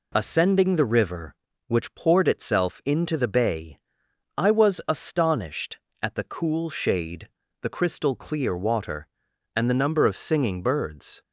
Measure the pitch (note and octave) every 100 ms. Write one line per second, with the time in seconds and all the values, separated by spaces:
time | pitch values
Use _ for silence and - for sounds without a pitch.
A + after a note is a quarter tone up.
0 | _ G#2+ - - F3+ G3 F#3 F3 A#2+ A#2
1 | F#2 F2 D#2 _ _ _ _ A#2 - -
2 | E3 F3+ D#3 - - G2+ F#2 - - D3+
3 | E3+ D#3 A#2 B2 A2+ D#2+ D#2+ D2+ _ _
4 | _ _ _ - F#3 G#3+ G#3+ F#3+ - D3+
5 | - - D#3+ C#3+ E2 - - - _ _
6 | G#2+ - - - E3 D#3+ E3 - - F#2
7 | E2 E2 - _ _ _ A#2 - F3 -
8 | D3 B2 - D3+ A#2+ F2+ G2+ A2+ F#2+ D2+
9 | - _ _ _ _ - A#2+ B2+ C#3+ D#3
10 | A#2+ - - D#3 B2 F2+ G2 D3 E2 D2+
11 | - - _